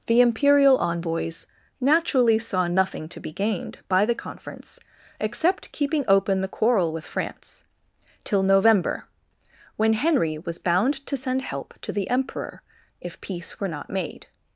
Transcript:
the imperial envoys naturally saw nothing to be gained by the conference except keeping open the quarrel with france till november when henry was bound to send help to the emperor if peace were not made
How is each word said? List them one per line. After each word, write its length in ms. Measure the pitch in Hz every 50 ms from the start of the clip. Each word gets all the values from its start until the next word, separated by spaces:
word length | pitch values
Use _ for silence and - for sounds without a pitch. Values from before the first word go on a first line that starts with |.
| _
the 140 | - 233 240
imperial 560 | 247 240 226 - 285 285 285 285 277 277 269
envoys 680 | - - 170 170 170 165 165 165 165 160 165 165 - - _ _ _ _ _ _ _
naturally 600 | 254 269 302 339 330 - - 262 247 233 220 220
saw 280 | - - - 185 180
nothing 400 | 175 175 190 185 185 - 156 156 160
to 100 | - -
be 120 | 180 165
gained 480 | 156 - 196 220 214 - - 214 220 - _
by 180 | _ 190 185 208
the 100 | 220 233
conference 640 | 233 - 180 - - - - - - - - - - - _ _ _ _ - _ _
except 520 | - 220 220 - - 349 381 - - -
keeping 320 | - - 285 277 320 302 -
open 340 | - 196 196 190 - 196 190
the 60 | 190
quarrel 440 | 190 - - 214 233 247 208 175 160
with 140 | 156 160 -
france 600 | - - 190 165 - - _ - - - - - _ _ _ _ _ _ _ _ _ _ _ _
till 200 | - 214 190 190
november 640 | 190 196 196 190 226 220 190 160 101 - - - _ _ _ _ _ _ _ _ _ _ _ - - _
when 160 | - 220 220 220
henry 440 | 220 254 330 330 233 170 160 156
was 220 | 151 - 170 165 -
bound 460 | _ 180 170 185 220 262 302 - _
to 120 | - 285
send 240 | 269 - 269 254 262
help 320 | 254 - - 139 - _ - _
to 100 | - -
the 180 | 175 202 202 -
emperor 520 | 247 269 262 - - 151 131 - - - _ _ _ _ _ _ _ _
if 220 | - 175 - _
peace 380 | - - 190 175 170 - - _
were 80 | 202
not 220 | 180 160 147 - -
made 380 | - 190 170 - - - - _ _ _ _ _ _